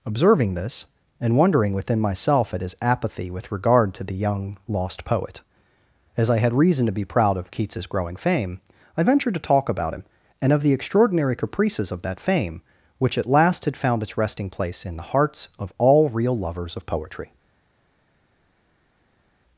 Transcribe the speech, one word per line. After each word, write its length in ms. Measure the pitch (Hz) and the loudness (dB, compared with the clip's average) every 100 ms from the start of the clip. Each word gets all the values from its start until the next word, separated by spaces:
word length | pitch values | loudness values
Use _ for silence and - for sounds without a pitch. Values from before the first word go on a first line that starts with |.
Observing 520 | - 110 180 202 104 | -4 2 4 4 2
this, 320 | 87 104 - - _ _ _ | 0 -4 -6 -10 _ _ _
and 180 | 120 120 | 2 4
wondering 360 | 185 151 104 | 4 4 2
within 260 | 98 - 113 | -2 -2 0
myself 560 | 107 95 - 139 113 | 0 0 2 2 0
at 60 | 92 | -4
his 120 | 92 - | -6 -4
apathy 480 | 120 120 110 - 92 | -2 0 -2 -6 -8
with 220 | 90 - | -8 -8
regard 420 | 98 113 123 104 | -2 4 4 4
to 100 | - | -4
the 120 | 95 | -8
young 420 | 95 104 101 98 101 - | -2 -2 -2 -6 -10 -6
lost 380 | 101 92 - | -4 -4 -8
poet, 380 | - 110 - - _ _ _ _ _ _ _ - | -4 -2 -4 -14 _ _ _ _ _ _ _ 0
as 140 | 113 | 2
I 80 | 113 | 2
had 140 | 120 | 2
reason 320 | 120 175 143 | 4 2 4
to 80 | 113 | 0
be 100 | 98 | -2
proud 340 | 98 123 107 92 | -2 2 2 2
of 140 | 87 | -4
Keats's 340 | - 107 107 | -6 -6 -6
growing 300 | - 98 87 | -6 -4 -4
fame, 460 | 92 175 170 95 92 _ _ _ - | -4 -2 0 -2 -8 _ _ _ -2
I 60 | |
ventured 300 | 180 285 254 | 2 2 2
to 80 | 175 | -4
talk 280 | - 139 135 | 2 2 2
about 260 | 95 80 | -4 -4
him, 120 | 85 - _ _ _ | -6 -14 _ _ _
and 140 | 135 | 2
of 80 | 147 | 2
the 120 | 147 | 2
extraordinary 640 | 135 - 202 233 175 139 | 0 0 0 2 0 0
caprices 560 | 120 - - 214 - 95 | -2 -4 -2 -2 -2 -4
of 120 | 90 | -4
that 160 | 92 95 | -6 -6
fame, 420 | - 185 90 82 _ _ _ _ | -2 -2 -2 -8 _ _ _ _
which 180 | 127 - | -2 0
at 80 | |
last 400 | 117 143 170 180 | 2 4 4 2
had 100 | - | -4
found 280 | - 131 117 | -2 0 0
its 160 | 107 - | -2 -2
resting 320 | 107 - 98 | -4 -2 -8
place 340 | - 90 - | -4 -6 -6
in 120 | 90 82 | -8 -10
the 60 | |
hearts 440 | 85 135 147 - - - | -2 0 0 -2 -12 -10
of 160 | 98 - | -10 2
all 300 | 123 147 156 | 4 6 4
real 280 | 113 120 120 | 0 -2 -2
lovers 400 | 87 87 87 - | -4 -6 -8 -10
of 80 | |
poetry. 460 | - 80 76 - - _ _ _ _ _ _ _ _ _ _ _ _ _ _ _ _ _ _ _ _ _ _ | -6 -6 -6 -12 -14 _ _ _ _ _ _ _ _ _ _ _ _ _ _ _ _ _ _ _ _ _ _